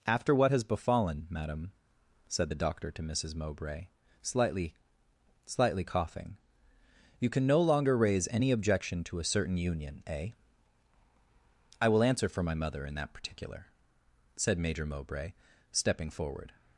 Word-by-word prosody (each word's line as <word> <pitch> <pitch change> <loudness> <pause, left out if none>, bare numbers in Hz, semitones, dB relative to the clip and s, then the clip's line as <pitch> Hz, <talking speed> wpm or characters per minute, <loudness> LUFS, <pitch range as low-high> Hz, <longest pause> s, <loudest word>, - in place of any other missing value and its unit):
"After 120 +6 +4
what 135 0 +6
has 135 -3 +3
befallen, 105 -8 +1
madam," 80 +2 -7 0.6
said - - 0
the - - -6
doctor - - -2
to - - -10
Missus 80 0 -3
Mowbray, 75 +2 -8 0.3
slightly 95 -9 0 0.7
slightly 95 -2 +2
coughing, 90 -1 -4 0.8
"you 120 0 +1
can 130 +3 +2
no 145 +5 +7
longer 145 -5 +5
raise 100 -6 +4
any 125 +3 +2
objection 95 -6 +1
to 85 - -6
a 80 - +1
certain 95 -3 +1
union, 80 -5 -4
eh?" 100 +7 -6 1.5
"I 115 - +6
will 110 0 +6
answer 120 -4 +4
for 95 - -3
my 80 -2 -1
mother 80 -3 -4
in 70 0 -8
that 75 -1 -7
particular," - - -11 0.7
said - - +2
Major 80 -2 -2
Mowbray, 70 -3 -7 0.4
stepping 80 - +1
forward. - - -8
90 Hz, 145 wpm, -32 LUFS, 80-115 Hz, 1.5 s, no